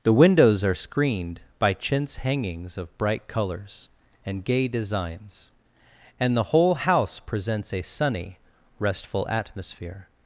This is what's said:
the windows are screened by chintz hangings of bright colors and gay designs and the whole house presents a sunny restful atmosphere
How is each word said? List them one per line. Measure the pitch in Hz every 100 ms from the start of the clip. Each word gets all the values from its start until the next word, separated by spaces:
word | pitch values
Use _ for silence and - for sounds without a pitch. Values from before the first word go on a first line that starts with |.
the | 113
windows | 113 175 180 120 101
are | 98
screened | 90 - - 143 101 85 85 - _
by | 104
chintz | 95 - 139 143 -
hangings | 131 139 101 85 87
of | 95 85 -
bright | 104 110 -
colors | 113 98 87 101 - - _ _ _
and | - 98
gay | 98 127 131
designs | 117 101 101 87 82 104 - - _ _ _ _ _ - _
and | 127
the | 120 -
whole | 156 180
house | 165 170 170 104 -
presents | - 107 98 107 -
a | 95
sunny | - - 147 98 87 - _ _ _ _
restful | 104 95 - 98 -
atmosphere | 113 107 104 - - 85 95 95 _